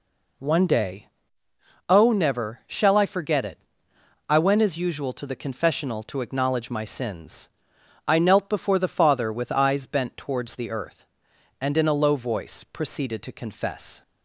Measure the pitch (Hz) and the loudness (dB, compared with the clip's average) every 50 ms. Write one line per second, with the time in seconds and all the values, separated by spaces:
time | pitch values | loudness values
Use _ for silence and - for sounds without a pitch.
0 | _ _ _ _ _ _ _ _ 131 143 156 175 185 165 147 120 104 95 92 104 | _ _ _ _ _ _ _ _ -2 2 2 4 4 4 4 2 2 -2 -6 -12
1 | - _ _ _ _ _ _ _ _ _ _ _ _ _ _ _ _ - 180 202 | -16 _ _ _ _ _ _ _ _ _ _ _ _ _ _ _ _ 4 6 6
2 | 220 240 233 202 170 143 123 123 113 107 120 - _ _ - - 214 196 196 208 | 6 6 4 2 2 0 0 0 -4 -6 -6 -12 _ _ -4 2 2 4 4 4
3 | 202 - - 185 156 - 156 139 113 98 80 _ _ _ _ _ _ _ _ _ | 2 2 -2 -8 -2 0 -2 0 0 -4 -10 _ _ _ _ _ _ _ _ _
4 | _ _ _ _ _ - 151 160 165 190 202 214 220 196 147 165 175 180 151 147 | _ _ _ _ _ 2 2 4 4 4 4 4 4 2 0 -2 -4 -2 -2 -2
5 | 143 131 127 - 147 127 131 _ - 139 127 - - 165 - - - 131 117 107 | -4 -4 -4 -6 -8 -8 -8 _ -6 -8 -4 0 0 0 0 0 -6 -4 -6 -6
6 | 110 - - 139 123 113 135 135 131 131 131 123 117 - 123 110 110 - - - | -8 -6 -6 -6 -6 -4 -2 0 0 0 0 -2 -4 -4 -6 -6 -6 -8 -6 -6
7 | 131 110 92 82 80 80 - - - _ _ _ _ _ _ _ _ _ _ _ | -6 -6 -6 -8 -14 -16 -18 -20 -20 _ _ _ _ _ _ _ _ _ _ _
8 | _ - 156 165 170 180 190 202 202 _ 214 185 - - 190 185 175 175 - - | _ 0 2 4 6 6 4 4 4 _ -4 -4 0 0 0 0 0 -2 0 2
9 | 170 151 139 120 117 110 107 117 120 - 135 135 139 135 143 139 131 - - 139 | 4 4 4 2 0 -4 -4 -6 -6 -2 0 2 2 2 0 -2 -4 -4 -4 -4
10 | 127 117 _ - - - 135 127 123 117 - - 120 98 113 107 90 78 - _ | -4 -4 _ -12 -8 -4 -4 -4 -4 -6 -8 -8 -6 -6 -4 -6 -6 -8 -14 _
11 | _ _ _ _ _ _ _ _ _ _ _ _ 131 143 143 160 156 160 151 147 | _ _ _ _ _ _ _ _ _ _ _ _ -4 0 0 2 2 2 2 4
12 | 151 147 147 135 117 123 113 101 - - - - - _ - - 156 - - - | 4 2 2 2 0 -2 -2 -2 -4 -6 -16 -18 -18 _ -6 -6 -6 -6 -4 -6
13 | 139 120 117 104 - 131 - - 127 110 - - - 98 78 - - - - - | -4 -4 -4 -6 -8 -12 -10 -8 -10 -10 -6 -4 -4 -4 -4 -6 -14 -18 -18 -20
14 | _ _ _ _ | _ _ _ _